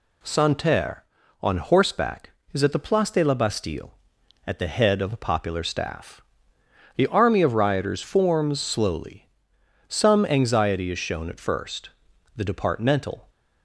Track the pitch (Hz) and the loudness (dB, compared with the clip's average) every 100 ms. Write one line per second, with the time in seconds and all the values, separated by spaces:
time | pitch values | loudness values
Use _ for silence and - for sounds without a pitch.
0 | _ _ - - 151 143 165 113 67 - | _ _ -4 2 2 2 2 0 0 -10
1 | _ _ _ _ 101 87 - 180 196 - | _ _ _ _ -2 -2 4 4 4 -2
2 | 64 - - _ _ 143 139 151 - 214 | -6 -6 -20 _ _ 0 0 0 0 0
3 | 208 190 151 127 107 - - 73 - _ | 0 0 0 2 0 -2 -8 -10 -12 _
4 | _ _ _ _ - 95 85 110 110 98 | _ _ _ _ -10 -6 -6 2 2 2
5 | 95 110 - 82 85 85 85 - - - | -2 -6 -2 -2 -2 -6 -6 -6 -8 -10
6 | - - _ _ _ _ _ _ - - | -20 -20 _ _ _ _ _ _ -12 -2
7 | 135 180 233 214 156 113 101 95 95 95 | 0 4 4 4 4 4 2 2 -2 -6
8 | - 196 185 160 151 143 - - 104 80 | 0 2 2 2 0 -4 -4 0 0 -2
9 | - - _ _ _ _ _ _ _ - | -8 -18 _ _ _ _ _ _ _ 2
10 | 214 208 202 139 123 117 104 95 90 87 | 4 4 4 2 4 2 2 0 -2 -4
11 | - 82 82 - - 82 - - - _ | -6 -6 -6 -6 -4 -4 -6 -14 -14 _
12 | _ _ _ - 101 92 95 - 120 143 | _ _ _ -6 -6 -2 -4 0 0 0
13 | - - - _ _ _ | -2 -12 -16 _ _ _